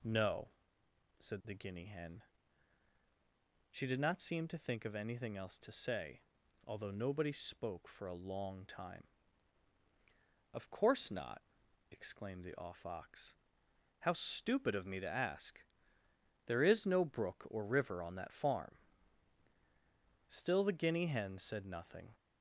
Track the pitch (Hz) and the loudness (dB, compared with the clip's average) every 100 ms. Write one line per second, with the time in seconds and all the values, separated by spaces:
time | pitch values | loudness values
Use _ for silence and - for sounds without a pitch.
0 | 117 110 104 85 - _ _ _ _ _ | 2 4 4 2 -6 _ _ _ _ _
1 | _ _ - 101 104 95 98 87 95 101 | _ _ -6 -6 -4 -6 -6 -6 -8 -8
2 | 85 87 - _ _ _ _ _ _ _ | -8 -10 -18 _ _ _ _ _ _ _
3 | _ _ _ _ _ _ _ - 131 131 | _ _ _ _ _ _ _ -4 0 2
4 | 151 196 - 170 165 165 - 117 113 104 | 2 2 0 0 -2 -4 -2 -2 -2 -2
5 | 110 120 120 101 95 - - - - 110 | -2 -2 -4 -4 -6 -8 -6 -4 0 0
6 | 78 67 _ _ _ _ - 107 104 101 | -2 -10 _ _ _ _ -8 -4 -2 0
7 | 127 143 147 143 - - 113 87 - - | 0 2 2 0 -6 -2 -4 -4 -10 -8
8 | 95 87 92 95 98 95 95 - 92 90 | -6 -4 -4 -2 -2 -6 -10 -10 -10 -10
9 | - _ _ _ _ _ _ _ _ _ | -16 _ _ _ _ _ _ _ _ _
10 | _ _ _ _ _ 113 - - 214 269 | _ _ _ _ _ -12 -10 4 6 6
11 | - 92 64 50 _ _ _ _ _ - | 0 -4 -4 -8 _ _ _ _ _ -10
12 | - - 101 92 87 - 87 87 87 85 | -8 -6 -8 -6 -8 -6 -8 -8 -6 -6
13 | - - - - _ _ _ _ _ _ | -8 -12 -12 -14 _ _ _ _ _ _
14 | 180 170 - - - 269 269 101 92 95 | 0 2 0 0 2 4 4 0 -2 -4
15 | 92 113 117 71 - - - _ _ _ | 0 0 0 0 -4 -4 -20 _ _ _
16 | _ _ _ _ - 120 165 226 196 185 | _ _ _ _ 0 6 6 6 6 4
17 | 165 - 95 - - 110 104 135 - 90 | 4 2 -2 -2 -6 -4 4 4 4 -4
18 | 85 92 - - 143 113 - - - _ | -4 -4 -6 0 2 2 -2 -14 -20 _
19 | - _ _ _ _ _ _ _ _ _ | -20 _ _ _ _ _ _ _ _ _
20 | _ _ _ - - 185 202 175 165 170 | _ _ _ -4 4 6 4 4 4 4
21 | 175 127 98 95 - 107 95 87 - 90 | 4 2 0 -2 -2 -2 -2 -6 -6 -12
22 | 90 110 _ _ | -12 -18 _ _